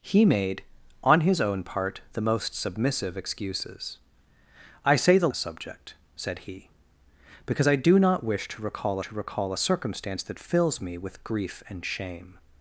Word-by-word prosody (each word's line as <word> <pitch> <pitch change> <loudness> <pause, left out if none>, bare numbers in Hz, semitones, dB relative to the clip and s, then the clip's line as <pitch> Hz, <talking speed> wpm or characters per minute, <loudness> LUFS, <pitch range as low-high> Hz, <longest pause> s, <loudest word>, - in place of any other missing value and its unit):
He 210 +3 +5
made, 95 - +2 0.4
on 155 +2 +8
his 185 +1 +3
own 100 -5 0
part, 95 +2 -4
the 115 - -4
most 110 -1 0
submissive 110 -1 -2
excuses. 95 0 -6 0.9
'I 140 +1 +6
say 180 +7 +7
the 170 -4 +3
the 130 - -2
subject,' 80 -1 -8 0.2
said - - -6
he, 95 0 -14 0.8
'because 145 - +1
I 145 - +6
do 170 +8 +6
not 185 -6 +4
wish 105 -3 -2
to 110 - -10
recall 100 -2 -3
to 110 - -11
recall 100 -2 -4
a 95 - -5
circumstance 105 - -1
that - - -10
fills 170 - +1
me 90 -2 -7
with 95 +1 -11
grief 105 -5 -5
and 90 -4 -10
shame.' 90 -1 -7
105 Hz, 165 wpm, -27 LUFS, 95-145 Hz, 0.9 s, on